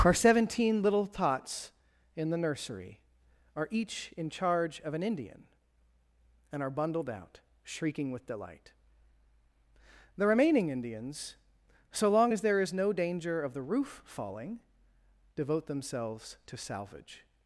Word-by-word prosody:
Our 175 0 +8
seventeen 230 -1 +6
little 205 0 +4
tots 175 -9 -2 0.4
in 160 0 -2
the 170 - +1
nursery 130 - -5 0.5
are 155 +1 -2
each 225 -2 -3
in 160 -2 -5
charge 170 -4 0
of 155 0 -5
an 160 - -3
Indian, 220 0 -5 1.1
and 145 - -4
are 135 - -3
bundled 160 +2 -2
out, 105 -9 -11 0.2
shrieking 150 -3 -3
with 125 -2 -8
delight. - - -11 1.4
The 200 - +3
remaining 245 - +6
Indians, 125 +1 -7 0.6
so 210 -2 +3
long 225 +3 +7
as 220 -2 0
there 200 -2 +4
is 185 -2 0
no 190 +2 +2
danger 170 -3 -1
of 140 -1 -5
the 140 - -6
roof 270 - -2
falling, 235 +2 -9 0.8
devote 155 +1 -1
themselves 130 -7 -6
to - - -13
salvage. 100 0 -10
165 Hz, 135 wpm, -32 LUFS, 140-205 Hz, 1.4 s, Our